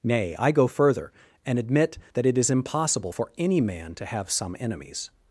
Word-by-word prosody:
Nay, 115 -8 0
I 140 +5 +4
go 140 -4 +5
further, 140 0 +2 0.3
and 125 -2 0
admit 135 +3 +2 0.2
that 125 - -1
it 130 0 +4
is 125 -1 +5
impossible 135 - 0
for 115 +6 -5
any 175 +1 +2
man 85 -7 -4
to - - -10
have - - -6
some 90 -1 -1
enemies. 115 -3 -7
125 Hz, 190 wpm, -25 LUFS, 110-145 Hz, 0.3 s, go